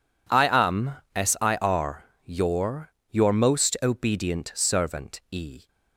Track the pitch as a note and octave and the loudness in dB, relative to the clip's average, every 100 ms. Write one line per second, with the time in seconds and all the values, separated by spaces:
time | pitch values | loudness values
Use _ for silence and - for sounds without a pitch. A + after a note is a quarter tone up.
0 | _ _ _ A#2+ C#3 B2 G2 F#2 C3 C#3 | _ _ _ 2 4 4 2 0 -4 -8
1 | _ G2 G2 - A2 A2 G2+ F2+ D2 D2 | _ -4 -2 0 0 0 0 0 -2 -8
2 | _ _ - E2+ F2 F2 G2+ C#3+ D#3 _ | _ _ -12 -2 0 0 -2 -6 -14 _
3 | _ G#2+ G#2 G#2 A#2+ C#3+ - - B2+ A#2+ | _ 2 4 6 4 2 -2 0 -2 0
4 | A#2 G#2 F2+ E2+ D#2+ - - F#2+ E2+ D2+ | -2 -2 -2 -4 -6 -4 -2 0 -2 -6
5 | C2+ - _ F2+ D#2 B1+ _ _ _ | -12 -18 _ -10 -10 -14 _ _ _